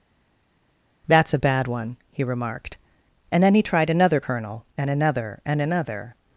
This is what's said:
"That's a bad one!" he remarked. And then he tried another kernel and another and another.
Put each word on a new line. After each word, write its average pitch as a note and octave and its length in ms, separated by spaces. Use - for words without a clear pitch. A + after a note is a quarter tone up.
"That's D#3 260
a C#3+ 120
bad C3 220
one!" A#2+ 300
he C#3 140
remarked. A#2+ 540
And F3 140
then G3 100
he G#3+ 80
tried E3 300
another E3 280
kernel A2+ 460
and C#3 120
another C#3 560
and D3 160
another. A#2+ 540